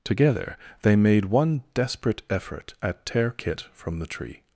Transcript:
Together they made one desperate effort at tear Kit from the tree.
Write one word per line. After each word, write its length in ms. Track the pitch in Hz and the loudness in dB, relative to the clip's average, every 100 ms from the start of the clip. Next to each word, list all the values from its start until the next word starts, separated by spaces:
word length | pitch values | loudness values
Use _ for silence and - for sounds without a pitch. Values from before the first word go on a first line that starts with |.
Together 540 | - 104 147 120 - - - - | -4 2 2 2 -6 -12 -20 0
they 140 | 107 | 4
made 300 | 104 107 104 | 6 6 4
one 380 | 95 120 160 151 - | 4 2 2 -2 -4
desperate 480 | - 127 - 127 - - | -4 -4 -2 -4 -4 -4
effort 440 | 95 - - - - | -6 -6 -14 -14 -8
at 240 | 95 - | -6 -6
tear 260 | - 117 117 | -4 -2 -2
Kit 300 | - - 80 - | -4 -6 -6 -12
from 280 | _ - 82 | _ -8 -8
the 80 | 80 | -8
tree. 360 | - 60 - _ | -10 -12 -14 _